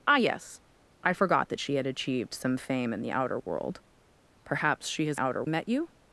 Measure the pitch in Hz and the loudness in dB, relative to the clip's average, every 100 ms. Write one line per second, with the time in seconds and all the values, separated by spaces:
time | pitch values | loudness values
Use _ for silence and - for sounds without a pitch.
0 | - 277 175 - - - - _ _ _ | 4 4 4 0 -8 -20 -20 _ _ _
1 | - 180 185 151 131 - - 139 131 131 | -2 2 4 4 2 -4 0 0 0 -4
2 | - 127 98 - 131 127 - 131 123 107 | -2 -2 -2 -2 -2 -2 0 -2 0 -2
3 | 117 127 127 117 90 80 - - _ _ | -2 -2 0 -2 -2 -4 -4 -6 _ _
4 | _ _ _ _ - 143 151 143 - - | _ _ _ _ -4 0 0 0 -4 -2
5 | 151 147 131 - 143 160 - 254 339 _ | -2 0 0 0 0 -2 0 -2 -2 _
6 | _ | _